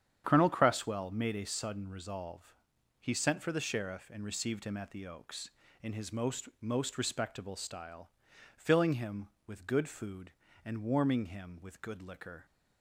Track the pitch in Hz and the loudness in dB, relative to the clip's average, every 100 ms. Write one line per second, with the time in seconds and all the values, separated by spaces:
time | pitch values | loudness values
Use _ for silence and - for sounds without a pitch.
0 | _ _ - 147 175 - 131 - - 101 | _ _ 6 8 8 8 6 6 -2 -2
1 | 92 104 113 104 98 - 110 101 95 95 | -2 0 0 -2 -4 -4 -4 -4 -6 -8
2 | 90 98 85 87 - _ _ _ _ _ | -6 -6 -6 -10 -18 _ _ _ _ _
3 | - 120 - 233 - 156 - 113 95 92 | -2 2 2 2 -2 -2 0 -2 -2 -8
4 | - 107 104 - 117 107 107 101 98 98 | -10 -8 -6 -4 -2 -2 -4 -6 -6 -10
5 | 95 82 - - - _ - _ 110 104 | -10 -12 -12 -12 -12 _ -20 _ -6 -6
6 | 98 107 123 - - _ 110 123 139 - | -4 0 0 -2 -10 _ 0 0 0 -2
7 | 123 - 110 - 98 95 - 92 85 85 | -2 0 -2 -4 -8 -8 -8 -8 -10 -12
8 | - _ _ - - _ - 165 170 131 | -16 _ _ -20 -20 _ 6 6 6 2
9 | 110 101 92 _ - 101 90 131 156 - | -2 -6 -8 _ -14 -12 2 2 2 -6
10 | 107 95 92 _ _ - 110 113 107 139 | -8 -8 -12 _ _ -14 -6 -4 2 4
11 | 139 127 95 101 90 85 92 - 113 101 | 6 4 0 -6 -10 -12 -14 -10 -10 -8
12 | 92 90 92 82 - _ _ _ | -10 -12 -14 -14 -18 _ _ _